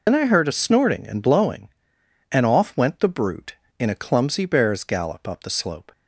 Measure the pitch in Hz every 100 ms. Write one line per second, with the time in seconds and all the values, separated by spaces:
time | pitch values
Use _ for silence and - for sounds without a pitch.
0 | - 294 269 190 147 - - 233 262 117
1 | - 104 123 156 185 - - _ _ _
2 | _ _ _ 135 117 131 208 - 127 -
3 | 196 180 101 82 - - _ _ 117 98
4 | - 127 139 - 185 143 110 101 - 92
5 | 85 - - 87 107 - 95 80 - _